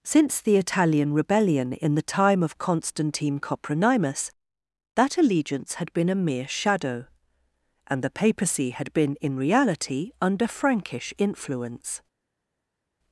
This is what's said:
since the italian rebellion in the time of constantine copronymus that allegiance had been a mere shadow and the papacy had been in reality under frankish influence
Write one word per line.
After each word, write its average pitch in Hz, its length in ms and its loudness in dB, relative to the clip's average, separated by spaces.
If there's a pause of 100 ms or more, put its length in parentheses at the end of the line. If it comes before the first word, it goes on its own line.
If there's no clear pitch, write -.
since - 380 2
the 208 160 4
italian 160 560 2
rebellion 151 600 2
in 151 200 0
the 151 80 2
time 196 400 2
of 160 160 -2
constantine 151 840 -2
copronymus 160 920 0 (640)
that 262 240 2
allegiance 170 560 0
had - 180 -8
been 170 160 2
a 190 60 0
mere 139 320 -2
shadow 139 580 -2 (800)
and 131 180 -4
the 135 60 -4
papacy 180 640 0
had - 220 -8
been 147 280 0
in 135 160 -4
reality 170 720 0 (100)
under 190 280 0
frankish - 720 -4
influence 123 840 -6 (1120)